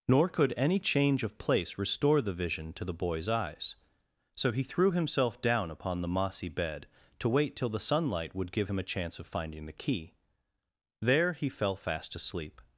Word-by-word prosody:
Nor 140 +8 +6
could 145 -7 +3
any 155 +10 +3
change 140 - +3
of 105 -1 -4
place - - +1
restore 145 +10 +4
the 100 -6 -3
vision 80 -2 -3
to 90 - -7
the 90 - -4
boy's 85 +1 -3
eyes. 115 -9 -1 0.6
So - - +3
he 135 - -1
threw 185 +8 +3
himself 150 - +1
down 115 -7 +2
upon 90 +3 -4
the 85 - -3
mossy 95 0 -2
bed, 75 -2 -4 0.3
to 120 - +1
wait 140 +3 +2
till 125 -3 -1
the 110 0 -3
sunlight 140 - 0
would 95 -1 -4
give 105 +1 -1
him 100 -1 -2
a - - -3
chance 85 -2 -4
of - - -12
finding 80 -2 -6
the 80 - -11
key. 80 +1 -3 0.9
There 150 +10 +5
he 145 -3 -2
fell 100 -6 -1
fast 95 - -4
asleep. 80 -3 -3
105 Hz, 195 wpm, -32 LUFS, 85-140 Hz, 0.9 s, Nor